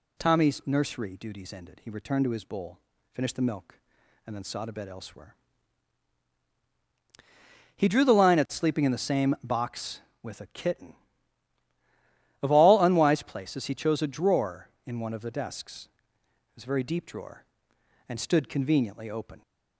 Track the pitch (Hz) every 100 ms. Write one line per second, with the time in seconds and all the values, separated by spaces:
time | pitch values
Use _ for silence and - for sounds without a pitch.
0 | _ _ 165 165 156 - - 143 147 -
1 | 101 92 110 101 92 95 87 - - 104
2 | - 139 131 113 - 104 87 90 _ _
3 | _ - 127 - 123 101 - _ _ _
4 | _ _ - 104 95 104 113 110 98 92
5 | - - 78 _ _ _ _ _ _ _
6 | _ _ _ _ _ _ _ _ _ _
7 | _ - _ _ - - _ _ 196 220
8 | 277 208 190 170 135 - 165 151 143 120
9 | - 139 135 139 120 117 120 - - -
10 | _ _ 117 101 98 - 175 - 85 -
11 | _ _ _ _ _ _ _ _ _ _
12 | _ _ _ _ 135 147 170 214 180 180
13 | 147 151 - 101 95 139 - 135 156 151
14 | 151 131 185 170 101 87 - _ - 120
15 | 113 110 117 143 117 - - - - _
16 | _ _ _ _ _ - 117 139 123 170
17 | - 107 95 - _ _ _ _ _ _
18 | - 113 - 170 135 143 135 156 110 95
19 | 110 110 - - _ _ _